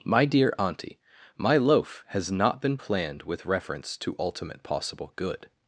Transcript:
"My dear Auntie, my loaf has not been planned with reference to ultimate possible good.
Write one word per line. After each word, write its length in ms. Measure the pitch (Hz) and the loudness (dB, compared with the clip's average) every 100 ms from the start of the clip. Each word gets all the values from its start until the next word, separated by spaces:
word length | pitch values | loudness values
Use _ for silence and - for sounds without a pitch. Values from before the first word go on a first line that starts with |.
"My 220 | - 113 | 4 4
dear 280 | 143 139 131 - | 6 4 4 2
Auntie, 400 | 95 82 - - _ _ - - | -2 -2 -14 -16 _ _ -20 -4
my 200 | 104 147 | 2 4
loaf 460 | 127 151 - - - | 6 4 2 -12 -6
has 240 | 101 87 | -4 -2
not 280 | 95 107 - | 2 2 2
been 180 | 139 | -4
planned 480 | 139 - 98 80 71 | -4 -2 -2 -2 -6
with 220 | 78 82 | -6 -6
reference 520 | - 92 - 71 - - | 0 -2 -2 -8 -8 -8
to 180 | - - | -8 -4
ultimate 460 | 90 - 85 - | -6 -4 -10 -12
possible 480 | - 73 - - 76 - | -6 -4 -4 -10 -12 -6
good. 320 | 92 - - _ | -6 -6 -12 _